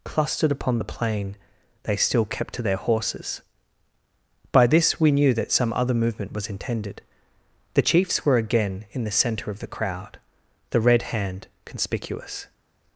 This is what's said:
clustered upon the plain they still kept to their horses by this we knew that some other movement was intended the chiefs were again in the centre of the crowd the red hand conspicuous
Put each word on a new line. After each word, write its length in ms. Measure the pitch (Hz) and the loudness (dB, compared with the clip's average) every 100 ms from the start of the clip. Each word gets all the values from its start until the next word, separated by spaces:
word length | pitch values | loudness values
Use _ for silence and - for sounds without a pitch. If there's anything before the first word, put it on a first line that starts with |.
clustered 480 | - - 147 - 151 | -2 -2 -2 0 0
upon 280 | 135 - 120 | 0 0 0
the 80 | |
plain 520 | 95 - 113 107 98 98 _ _ _ _ | -2 -2 -2 -2 -4 -8 _ _ _ _
they 140 | - 104 | -4 -2
still 280 | - 123 | 2 2
kept 280 | 107 - - | 0 -4 -6
to 80 | - | -2
their 140 | 110 95 | -2 0
horses 640 | - 160 - - - - _ _ _ _ _ _ _ _ _ _ _ | 2 2 0 -6 -10 -12 _ _ _ _ _ _ _ _ _ _ _
by 140 | 127 | 4
this 360 | 123 160 - - | 6 4 2 2
we 100 | 156 | 4
knew 220 | 143 143 | 6 4
that 180 | 113 104 | 2 0
some 220 | - 117 | 0 0
other 220 | 110 123 | 0 0
movement 380 | 117 117 110 95 | 2 0 -2 -6
was 160 | 104 - | -6 -6
intended 520 | 101 - 117 101 - _ _ _ _ _ _ _ | -8 -4 -4 -6 -10 _ _ _ _ _ _ _
the 80 | - | 0
chiefs 440 | - 170 190 - | 4 2 2 0
were 120 | 147 123 | 2 2
again 480 | 110 117 101 95 107 | 2 0 0 -4 -8
in 120 | 135 | -4
the 80 | 110 | -2
centre 400 | - 120 110 - | 0 0 -2 -6
of 80 | 101 | -8
the 80 | - | -8
crowd 520 | - 101 90 - - _ _ _ _ _ | -4 -4 -4 -10 -20 _ _ _ _ _
the 100 | 123 | 2
red 220 | 117 120 | 4 4
hand 440 | - 110 95 95 - _ | 2 -4 -4 -6 -12 _
conspicuous 840 | - 120 - 107 - 92 - - - _ _ _ _ | -14 -8 -4 -4 -4 -8 -8 -14 -14 _ _ _ _